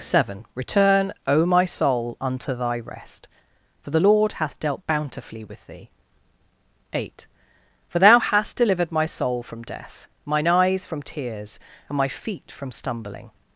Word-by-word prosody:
Seven 100 +3 +2
Return, 195 +8 +3
O 150 +4 +4
my 180 0 +4
soul, 120 -9 0
unto 130 0 -2
thy 120 -1 -3
rest; 115 - -10 0.5
For 145 - -12
the 160 - +3
LORD 210 +3 +4
hath 155 -2 -5
dealt 150 +4 -4
bountifully 145 -7 -4
with - - -17
thee. - - -17 1.0
Eight - - -6 0.6
For 175 - -2
Thou 210 +6 +10
hast 210 -2 +1
delivered 190 -8 +2
my 155 -1 +1
soul 125 -6 +1
from 115 -1 -12
death, 115 - -12 0.2
Mine 150 +2 0
eyes 185 +2 +3
from 150 -3 -7
tears, 115 -8 -4 0.3
And 145 - -5
my 135 0 +1
feet 200 +7 -8
from 140 -2 -10
stumbling. 115 -4 -5
150 Hz, 150 wpm, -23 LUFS, 125-185 Hz, 1.0 s, Thou